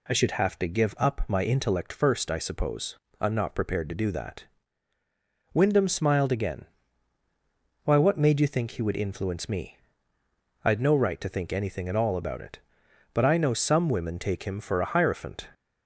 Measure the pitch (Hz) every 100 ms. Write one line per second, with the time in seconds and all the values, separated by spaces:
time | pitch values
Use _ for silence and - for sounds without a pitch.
0 | - 127 117 - 95 - 87 101 110 -
1 | 139 - - 98 95 131 117 90 - -
2 | 143 120 - 80 - 87 71 57 - -
3 | _ _ 104 110 92 - 92 92 76 85
4 | 107 78 53 - - _ _ _ _ _
5 | _ _ _ _ _ 156 196 202 190 -
6 | 151 143 139 120 95 67 - _ _ _
7 | _ _ _ _ _ _ _ _ - 147
8 | 175 196 151 143 143 131 117 - 107 98
9 | 101 - 95 87 - 95 - _ _ _
10 | _ _ _ _ _ _ - 107 135 151
11 | 107 87 95 98 85 95 101 - 90 104
12 | 113 92 82 65 50 - _ _ _ _
13 | _ - 127 170 147 113 - 156 170 104
14 | 82 87 - 87 - 98 - 92 87 175
15 | 156 - 67 - - _ _ _